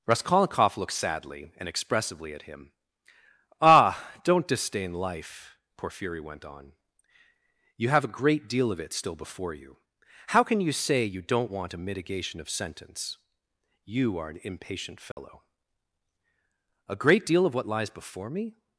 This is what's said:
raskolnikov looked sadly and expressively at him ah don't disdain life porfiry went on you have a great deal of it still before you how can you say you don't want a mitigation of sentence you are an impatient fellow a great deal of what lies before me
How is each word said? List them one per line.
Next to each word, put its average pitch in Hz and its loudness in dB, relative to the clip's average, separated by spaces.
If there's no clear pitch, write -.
raskolnikov 123 4
looked 98 -6
sadly 76 -6
and 90 -8
expressively 82 -4
at 73 -14
him 71 -18
ah 151 8
don't 175 4
disdain 98 -2
life 87 -8
porfiry 87 -8
went 76 -14
on 69 -18
you 117 0
have 143 4
a 110 -8
great 113 2
deal 120 2
of 87 -4
it 78 -10
still 87 -6
before 85 -8
you 69 -16
how 233 6
can 220 2
you 165 2
say 131 0
you 92 -6
don't 120 0
want 92 -6
a 90 -8
mitigation 95 -6
of - -12
sentence - -8
you 110 -2
are 78 -6
an 80 -14
impatient - -10
fellow - -16
a 98 -6
great 160 4
deal 175 4
of 131 0
what 120 -4
lies 107 -2
before 95 -12
me 214 -8